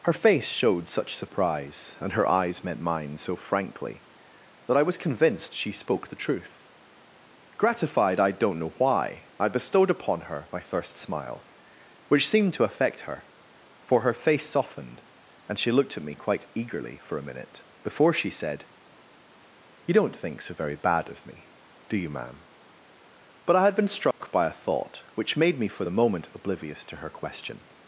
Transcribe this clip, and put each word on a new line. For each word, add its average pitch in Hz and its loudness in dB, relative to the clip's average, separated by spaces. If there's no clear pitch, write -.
Her 170 4
face 165 4
showed 92 2
such - -2
surprise, 78 -2
and 95 -4
her 98 2
eyes 90 2
met 87 -6
mine 80 -4
so 90 -2
frankly, - -6
that 127 4
I 147 6
was 170 0
convinced 135 0
she - -4
spoke - -2
the - -14
truth. - -6
Gratified 135 2
I 98 6
don't 95 0
know 80 -4
why, 104 2
I 104 2
bestowed 180 4
upon 90 0
her 76 -10
my 90 -6
first - -4
smile, 67 -6
which 143 4
seemed 208 4
to - 2
affect - 0
her, - -12
for 120 4
her 120 2
face 151 2
softened, - -2
and 104 -4
she 120 2
looked 127 2
at 82 -8
me 73 -8
quite - -4
eagerly 82 -6
for 78 -6
a 71 -10
minute - -14
before 156 4
she 107 0
said: 73 -2
"You 175 0
don't 185 4
think 80 -8
so - -6
very 73 -4
bad 85 2
of - -16
me, - -20
do 110 0
you, 85 -2
ma'am?" 67 -12
But 175 4
I 185 6
had 202 4
been 208 2
struck - 0
by 87 4
a - -6
thought - -4
which - -2
made 160 2
me 110 0
for - -4
the 90 -2
moment 104 2
oblivious 78 -6
to - -14
her 78 -10
question. - -12